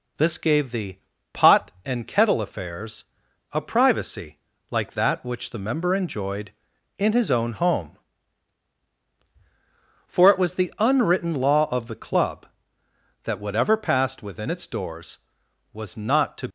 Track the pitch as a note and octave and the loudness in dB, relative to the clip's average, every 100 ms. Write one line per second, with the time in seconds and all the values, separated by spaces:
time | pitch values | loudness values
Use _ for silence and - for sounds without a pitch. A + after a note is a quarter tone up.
0 | _ - E3 - D#3 D3+ C3+ A#2 G2+ F#2 | _ -2 0 0 2 0 0 -6 -6 -10
1 | _ _ _ - D#3+ G3+ - _ C#3 B2 | _ _ _ 4 6 6 2 _ -6 -6
2 | A#2 - A3 C3+ G#2 - F2+ E2+ A2 - | -2 2 2 2 -2 -6 -8 -8 -10 -12
3 | - _ _ _ _ D3+ - A3+ C4 C3 | -18 _ _ _ _ -8 -2 2 2 2
4 | F#2+ - D#2+ _ _ _ _ A#2 G#2 - | -4 -8 -10 _ _ _ _ -4 -2 0
5 | A#2 D3+ B2 B2 - G#2+ G2 D3 F3+ F#3+ | 0 0 -6 -8 -6 -6 -4 -2 -2 -2
6 | F#3 G#2+ G2 G2+ G#2+ _ _ _ _ - | -2 -4 -4 -4 -8 _ _ _ _ -2
7 | G#3 A3+ F#3 A#2+ A#2 A2 F3 B2+ D#2 - | 2 2 2 0 0 -2 0 0 -4 -18
8 | _ _ _ _ _ _ _ _ _ _ | _ _ _ _ _ _ _ _ _ _
9 | _ _ _ _ _ _ _ _ _ _ | _ _ _ _ _ _ _ _ _ _
10 | _ - F#3 F#3+ F3+ - F3+ - A3+ C4+ | _ 4 6 6 0 0 -4 0 2 4
11 | F#3 F3+ E3+ D3+ C3+ D3 D3+ B2+ A#2 A2+ | 4 2 0 0 2 2 2 -2 -4 -12
12 | - F2+ G2 D#2+ - _ _ _ _ _ | -2 0 0 -4 -18 _ _ _ _ _
13 | _ _ - G2 G2+ G2+ C#3 A3 - C3 | _ _ -8 -4 -2 0 2 0 2 2
14 | C3 - G#2 F#2 A2+ F3+ - A2+ F2+ E2 | 2 -2 -8 -6 -6 -4 -4 -4 -6 -8
15 | - - _ _ _ _ _ G#2+ G#2+ - | -12 -16 _ _ _ _ _ -10 -8 -6
16 | G#2+ D3+ C#3 - G#2+ | 0 0 0 -4 -8